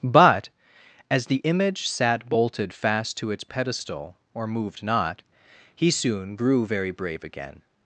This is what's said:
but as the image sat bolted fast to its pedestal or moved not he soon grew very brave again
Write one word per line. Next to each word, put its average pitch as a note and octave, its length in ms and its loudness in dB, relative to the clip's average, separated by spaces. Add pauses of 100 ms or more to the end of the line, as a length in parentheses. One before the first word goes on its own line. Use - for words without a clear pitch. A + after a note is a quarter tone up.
but B2+ 460 6 (600)
as C3 180 0
the C3+ 160 0
image F#3+ 440 0
sat A#2 400 0
bolted A2+ 460 0
fast A2 440 -2
to A2 140 -4
its G2+ 120 -6
pedestal G#2 720 -8 (180)
or A2+ 140 -6
moved A2 340 -6
not G#2 400 -2 (540)
he E3+ 160 2
soon G#2 440 -2
grew A#2+ 300 2
very G2 260 -2
brave F2+ 320 -6
again C#2 380 -12 (240)